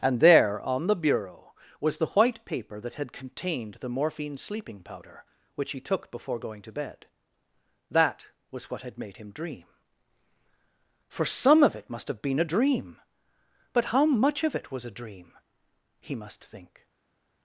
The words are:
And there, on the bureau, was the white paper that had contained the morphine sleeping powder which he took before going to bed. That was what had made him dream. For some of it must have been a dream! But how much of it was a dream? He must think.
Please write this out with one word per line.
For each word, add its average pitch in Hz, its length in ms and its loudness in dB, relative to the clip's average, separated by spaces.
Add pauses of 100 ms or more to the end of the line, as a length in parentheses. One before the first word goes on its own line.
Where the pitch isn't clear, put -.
And 127 180 0
there, 123 420 8
on 131 260 -2
the 208 80 2
bureau, 113 580 -2 (260)
was 147 180 0
the 160 100 0
white 233 360 2
paper 110 360 -8
that 113 160 -8
had 139 180 -6
contained 127 640 -6
the 127 140 -8
morphine 147 480 -4
sleeping 131 440 -6
powder 90 420 -14 (320)
which 143 180 -4
he 131 80 -8
took - 280 -2
before 120 300 -6
going 107 220 -8
to 107 100 -14
bed. 127 340 -8 (840)
That 147 380 0 (240)
was - 200 -6
what 120 100 -6
had 123 160 -12
made 107 200 -8
him 104 140 -14
dream. 127 340 -10 (1400)
For - 180 -4
some 311 360 6
of 277 140 6
it - 140 -12
must 117 180 -4
have 120 140 -4
been 139 180 0
a 170 60 2
dream! 165 540 0 (760)
But 233 120 2
how 277 200 2
much 285 380 2
of 311 120 0
it - 160 -6
was 123 140 -4
a 117 60 -6
dream? 101 420 -12 (680)
He - 160 -6
must 107 280 -8
think. - 400 -20 (600)